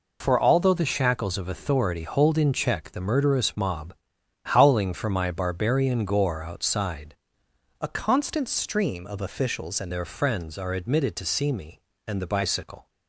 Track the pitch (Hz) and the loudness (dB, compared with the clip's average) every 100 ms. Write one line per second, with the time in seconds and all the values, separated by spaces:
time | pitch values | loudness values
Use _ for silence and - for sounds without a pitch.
0 | _ _ - 127 123 170 185 175 131 - | _ _ 2 4 6 6 4 2 0 2
1 | 127 123 101 98 90 92 - 135 98 85 | 0 2 -2 -2 -4 -4 0 2 2 -2
2 | 82 - 151 156 147 131 - 98 - 101 | -2 2 4 4 2 2 0 -2 -4 -6
3 | 92 131 143 135 - - 95 80 80 - | 0 2 2 2 0 0 -2 -2 -8 -16
4 | _ _ _ _ - - 143 120 95 87 | _ _ _ _ 2 6 8 6 0 -2
5 | 110 95 90 85 90 87 107 135 135 123 | -2 0 0 -2 -4 0 0 2 2 0
6 | 98 101 95 80 82 87 - 110 95 76 | 2 2 2 0 -6 -4 -2 0 -2 -6
7 | 76 - _ _ _ _ _ _ 156 - | -12 -20 _ _ _ _ _ _ -6 -4
8 | - 262 - 311 262 - - 208 175 87 | 2 2 2 -4 -4 -4 -2 -2 -2 -4
9 | 92 101 95 - 127 - 85 - 90 87 | -8 -6 -6 -2 -4 -2 -6 -6 -4 -4
10 | 85 - 143 104 82 80 92 92 90 151 | -6 -2 -2 0 -4 -6 -4 -4 0 0
11 | 131 - - - 147 117 76 - _ _ | 0 -4 -6 -2 -2 -2 -8 -18 _ _
12 | - 101 90 98 98 - - - _ _ | -6 -4 0 0 0 -4 -8 -16 _ _